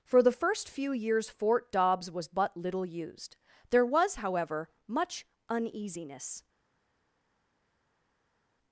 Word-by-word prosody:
For 250 Hz, -1 st, +8 dB
the 250 Hz, 0 st, +7 dB
first 360 Hz, -, 0 dB
few 275 Hz, -1 st, -3 dB
years 220 Hz, -2 st, +1 dB
Fort 235 Hz, +3 st, +1 dB
Dobbs 185 Hz, -1 st, +3 dB
was 175 Hz, -1 st, -6 dB
but 190 Hz, 0 st, 0 dB
little 185 Hz, +1 st, -3 dB
used. 170 Hz, -2 st, -10 dB, 0.3 s
There 245 Hz, 0 st, +7 dB
was, 330 Hz, +7 st, +3 dB
however, 170 Hz, -7 st, -2 dB, 0.2 s
much 345 Hz, +9 st, -3 dB, 0.2 s
uneasiness. 210 Hz, -10 st, -5 dB
215 Hz, 110 wpm, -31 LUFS, 180-250 Hz, 0.3 s, For